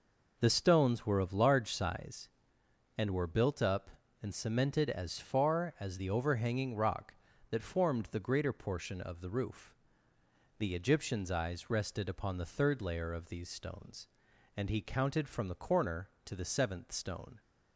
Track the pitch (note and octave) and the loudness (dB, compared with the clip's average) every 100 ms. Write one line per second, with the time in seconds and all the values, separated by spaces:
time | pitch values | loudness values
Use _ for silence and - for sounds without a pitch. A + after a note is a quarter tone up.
0 | _ _ _ _ A#2 - F3+ E3 C3+ A#2 | _ _ _ _ 2 4 6 8 6 2
1 | - G2 F2+ F#2+ B2 C3+ G#2 - F2+ E2+ | 2 2 2 4 6 6 2 -2 -2 -2
2 | - - - _ _ _ _ _ _ - | -10 -14 -16 _ _ _ _ _ _ -4
3 | G2+ F#2 E2+ F#2+ B2+ - G#2 G2 - - | 0 0 0 2 2 2 2 2 -2 -20
4 | _ _ G#2 - A2+ A#2 C#3 D3+ C#3 - | _ _ -8 -4 -2 0 2 2 0 -2
5 | F2 - - C3+ D3 E3 F3 - G2 F2+ | -6 -8 -2 2 2 2 -2 -6 -8 -4
6 | F#2+ A2 C#3+ B2 A#2+ B2 C3 G#2+ G#2+ - | 0 0 2 2 0 0 -2 2 2 0
7 | - - _ _ - A2+ - F3+ F3 B2 | -10 -20 _ _ -4 -4 -2 2 4 2
8 | G#2 G#2+ F#2+ C3+ D3 - - F2+ - F2+ | 0 -4 0 0 0 -2 -4 -4 -4 -6
9 | F2+ E2+ F2+ A2+ A#2+ - - _ _ _ | -6 -6 -4 -2 -2 -6 -20 _ _ _
10 | _ _ _ _ _ _ G#2 F2+ F#2+ D3+ | _ _ _ _ _ _ -2 0 2 2
11 | - A2+ F2+ F2 E2 F2 - A2 G2+ - | 2 -4 -2 -2 -2 -4 -2 0 0 -4
12 | G2 F2+ G2+ F2+ E2+ - C#3+ C#3 F#2+ E2+ | -4 -4 -4 -2 -4 0 2 2 -2 -2
13 | E2 E2+ E2 F2 F2 - F2 F2 - - | -2 -4 -6 -10 -8 -10 -10 -12 -14 -18
14 | - _ _ _ _ - G2 G#2+ - C3+ | -18 _ _ _ _ -4 0 -2 -2 0
15 | C#3 D#3 C#3+ - G2 F2+ - F3+ A2 E2 | 0 0 -2 -4 -4 -6 0 2 2 -4
16 | F#2 _ - F#2 F2+ - A#2+ F2+ - - | -8 _ -12 -8 -4 0 0 -2 -6 -8
17 | - E2+ - G#2+ _ _ _ | -6 -8 -10 -18 _ _ _